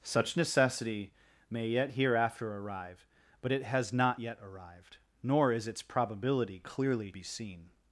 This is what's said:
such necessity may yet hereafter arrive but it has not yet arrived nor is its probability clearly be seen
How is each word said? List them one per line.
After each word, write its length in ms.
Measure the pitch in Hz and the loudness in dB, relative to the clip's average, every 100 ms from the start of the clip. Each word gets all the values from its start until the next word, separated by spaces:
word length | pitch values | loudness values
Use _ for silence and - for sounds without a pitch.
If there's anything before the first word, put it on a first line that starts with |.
such 340 | - - - 170 | 2 2 2 0
necessity 720 | 156 - 131 - 113 107 98 _ _ _ _ | 2 4 4 2 -6 -6 -8 _ _ _ _
may 180 | 117 113 | -4 0
yet 240 | 117 135 | 0 0
hereafter 640 | 127 135 117 117 - 110 101 | 0 2 4 2 -2 -8 -6
arrive 480 | 101 95 90 90 _ _ _ _ | -8 -8 -10 -16 _ _ _ _
but 100 | 123 | -2
it 120 | 135 | -2
has 300 | 135 131 117 | 2 0 2
not 280 | 123 127 123 | 4 4 2
yet 200 | 117 113 | -6 -10
arrived 540 | 101 95 87 87 - - _ _ | -14 -14 -16 -18 -20 -20 _ _
nor 300 | 123 147 135 | 2 4 6
is 140 | 113 110 | 4 -2
its 160 | 104 | -8
probability 760 | - 127 113 101 123 135 104 95 | -2 0 0 0 0 2 0 -4
clearly 520 | - - 135 120 101 | -10 -2 0 0 -4
be 120 | 92 | -10
seen 460 | 87 - 110 87 87 _ _ | -12 -10 -10 -12 -18 _ _